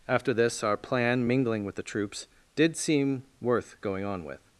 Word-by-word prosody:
After 125 Hz, +1 st, +2 dB
this 115 Hz, 0 st, +2 dB
our 105 Hz, -1 st, +2 dB
plan 120 Hz, -1 st, +1 dB
mingling 120 Hz, -4 st, +2 dB
with 100 Hz, -, -8 dB
the -, -, -7 dB
troops 105 Hz, -2 st, -5 dB, 0.3 s
did 160 Hz, +2 st, +4 dB
seem 140 Hz, -5 st, +1 dB, 0.2 s
worth 120 Hz, 0 st, 0 dB
going 100 Hz, -1 st, -4 dB
on 95 Hz, -4 st, -5 dB
with. 70 Hz, -2 st, -13 dB
120 Hz, 185 wpm, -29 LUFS, 105-130 Hz, 0.3 s, did